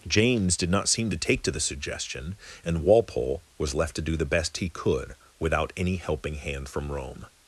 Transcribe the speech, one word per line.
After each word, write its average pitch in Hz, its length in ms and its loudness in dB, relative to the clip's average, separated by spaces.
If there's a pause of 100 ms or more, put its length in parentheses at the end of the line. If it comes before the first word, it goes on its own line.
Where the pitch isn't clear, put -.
James 104 500 4
did 90 120 0
not 95 200 2
seem 113 200 2
to 95 80 -2
take 131 260 0
to 92 80 0
the 76 80 -6
suggestion, 71 760 -6 (280)
and 82 200 0
Walpole 71 600 4 (140)
was 73 180 -2
left 78 200 0
to 78 60 -4
do 78 160 0
the 78 80 0
best 78 320 -2
he 92 120 -2
could - 460 -2 (240)
without 80 360 0
any 92 220 0
helping 76 380 -4
hand 69 340 -8
from 73 220 -6
Rome. 67 340 -8 (220)